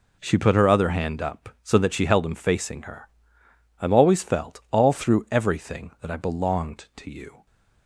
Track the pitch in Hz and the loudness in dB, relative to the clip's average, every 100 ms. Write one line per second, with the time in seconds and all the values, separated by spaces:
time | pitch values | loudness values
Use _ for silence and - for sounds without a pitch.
0 | _ _ - 101 110 101 101 101 90 90 | _ _ -2 2 4 4 4 4 2 -2
1 | 80 78 76 - - _ - 107 92 - | -4 -6 -8 -10 -20 _ 0 2 2 -2
2 | 87 101 82 85 - 90 - - - - | 0 0 0 -4 -2 -2 -4 -12 -14 -18
3 | - _ _ _ _ _ _ _ 90 107 | -20 _ _ _ _ _ _ _ 2 4
4 | 156 185 - 82 - - _ 107 131 139 | 4 2 0 -4 -4 -18 _ 2 2 2
5 | - 107 - 120 110 80 - 78 - _ | 0 0 2 -2 0 -4 -8 -14 -14 _
6 | 82 82 92 85 92 92 80 80 - - | -12 -8 -6 -4 -2 -2 -4 -12 -20 -20
7 | - 73 - _ _ _ _ _ | -18 -16 -18 _ _ _ _ _